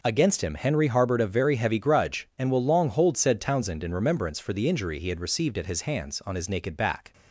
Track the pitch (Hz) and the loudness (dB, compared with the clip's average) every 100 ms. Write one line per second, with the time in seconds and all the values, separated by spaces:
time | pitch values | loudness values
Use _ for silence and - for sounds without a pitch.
0 | 123 113 185 - 82 76 - 151 151 120 | 0 4 2 2 -4 -2 0 2 2 2
1 | 123 120 107 110 139 131 117 110 135 147 | 2 2 2 2 2 2 0 0 4 4
2 | 80 - - - 131 127 127 170 160 117 | 2 -4 -12 -4 0 0 2 2 2 2
3 | 175 131 139 113 - 139 98 80 85 87 | 2 4 0 0 0 -2 -2 -4 -4 0
4 | 123 170 87 - - 101 113 175 92 73 | 0 0 -2 -4 -6 -2 0 0 -2 -4
5 | 90 85 87 - 160 98 85 85 - 131 | -4 -4 -4 -2 -2 -2 -4 -6 -4 -6
6 | 69 - - 92 85 95 92 80 104 - | -6 -8 -6 -6 -2 -4 -4 -2 -2 -2
7 | - _ _ | -10 _ _